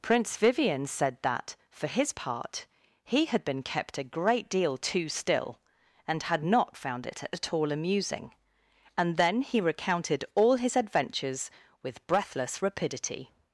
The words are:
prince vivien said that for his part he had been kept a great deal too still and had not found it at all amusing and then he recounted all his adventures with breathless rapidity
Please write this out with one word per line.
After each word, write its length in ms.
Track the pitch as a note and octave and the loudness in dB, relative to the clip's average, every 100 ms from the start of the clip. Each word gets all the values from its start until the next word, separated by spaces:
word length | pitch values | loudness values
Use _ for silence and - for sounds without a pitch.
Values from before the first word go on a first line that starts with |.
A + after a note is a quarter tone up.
prince 360 | - A#3+ A3 - | 4 2 2 4
vivien 480 | A3 B3+ B3+ C3+ C#3 | 4 4 2 0 -4
said 300 | - C#3 B2 | 0 0 0
that 340 | C3 A#2+ - - _ | -2 -2 -6 -16 _
for 180 | - D3 | -6 -2
his 260 | F3+ D4 | 0 -2
part 540 | - C3+ A#2+ - - - _ _ _ | -4 -6 -6 -6 -10 -12 _ _ _
he 220 | - C4 D#4+ | -2 0 2
had 180 | A#3 | 0
been 180 | - C3+ | 0 -4
kept 360 | - C3+ - - | -4 -6 -4 -8
a 60 | |
great 440 | C3 E3 F#3 A#3+ - | -6 -2 0 0 0
deal 300 | F#3+ E3+ C3 | 0 0 0
too 300 | - F#3 D#3 | -2 -2 -2
still 520 | - - C#3+ - - _ _ _ _ - | -4 0 0 0 -12 _ _ _ _ -4
and 140 | D#3+ | -4
had 180 | - E3 | 0 -2
not 340 | D#3+ A#3+ - - | 2 2 2 -4
found 300 | C3+ B2 B2 | -6 -6 -8
it 180 | - - | -10 -10
at 200 | - - | -8 -4
all 200 | D#3+ D3+ | 0 0
amusing 640 | D3 E3+ G3+ F#3 - - _ _ _ _ _ _ - | 0 0 0 0 -6 -10 _ _ _ _ _ _ 0
and 200 | F3 E3+ | 2 4
then 260 | E3+ A3 | 4 4
he 180 | C#4 A#3 | 2 2
recounted 640 | E3+ - - F3 - D3 - | 2 0 0 0 0 -2 0
all 220 | - A3+ C4 | 4 6 6
his 200 | B3 B3+ | 2 0
adventures 760 | A3+ D#3+ C3 - C3+ C3 - - - _ | 2 0 0 -4 -4 -6 -8 -12 -20 _
with 240 | C3 - - | -10 -10 0
breathless 560 | F#3 - - B2 - | 0 0 -6 -4 -2
rapidity 680 | G3 - D#3+ B2 - - C3+ _ _ | -4 -2 -4 -4 -8 -8 -12 _ _